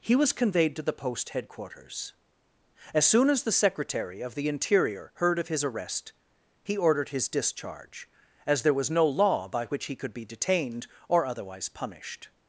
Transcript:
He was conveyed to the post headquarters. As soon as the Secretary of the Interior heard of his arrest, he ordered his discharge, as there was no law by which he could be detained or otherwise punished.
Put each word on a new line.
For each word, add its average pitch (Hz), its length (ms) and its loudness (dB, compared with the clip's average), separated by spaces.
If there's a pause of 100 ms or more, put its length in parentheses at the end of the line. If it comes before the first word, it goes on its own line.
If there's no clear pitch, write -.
He 233 120 4
was 277 180 4
conveyed 165 420 2
to 156 60 -6
the 147 160 -2
post 127 320 -4
headquarters. - 840 -8 (800)
As 151 140 4
soon 254 240 6
as 285 140 0
the - 80 -2
Secretary 110 720 0
of 123 120 -8
the 147 160 -2
Interior 139 680 0
heard 175 200 2
of 170 100 -4
his 147 160 -2
arrest, 110 500 -6 (500)
he 202 120 -2
ordered 156 340 2
his 135 200 -2
discharge, - 800 -6 (380)
as 143 160 0
there 151 100 6
was 135 160 0
no 165 160 4
law 147 420 2
by 120 200 -4
which - 200 -4
he 139 100 -6
could 120 180 -8
be 117 100 -8
detained 120 600 -2 (240)
or 165 160 4
otherwise 98 420 -8
punished. - 600 -10 (200)